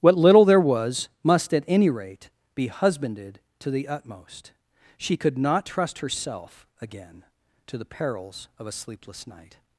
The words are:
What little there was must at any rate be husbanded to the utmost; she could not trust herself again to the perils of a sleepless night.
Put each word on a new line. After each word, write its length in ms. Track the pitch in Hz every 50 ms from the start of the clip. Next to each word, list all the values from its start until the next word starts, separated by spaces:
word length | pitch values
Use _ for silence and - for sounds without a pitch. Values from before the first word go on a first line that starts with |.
What 160 | - 165 185
little 280 | 175 160 180 196 214 214
there 140 | 190 196 196
was 500 | 175 143 127 113 113 120 127 - - - _ _ -
must 300 | 156 175 165 - - 165
at 100 | 147 139
any 220 | - 180 202 208 170
rate 400 | 127 110 98 95 98 _ - - _ _ _ _ _
be 120 | - 131
husbanded 720 | 117 - - - 196 170 143 143 123 107 104 101 98 101 - _ _ _ _
to 120 | - 143
the 160 | 135 135 139
utmost; 640 | 143 147 147 _ 120 104 92 85 _ - - _ - _ _ _ _ _ _ _ _ _
she 180 | _ - - 185
could 220 | - - 156 131
not 300 | 131 135 143 156 196 -
trust 340 | - - 190 175 160 - -
herself 680 | - 131 - - - 147 113 92 85 - - - _ _ _ _
again 420 | 120 107 - 98 92 87 82 85 _ _ _ _ _ _ _ _ _
to 100 | - -
the 80 | 120 110
perils 640 | _ - - 160 139 117 95 92 98 92 - - _ _
of 80 | _ 113
a 60 | 107
sleepless 560 | 101 - - - 110 98 - 101 98 - -
night. 320 | 120 98 85 82 82 - _ _ _ _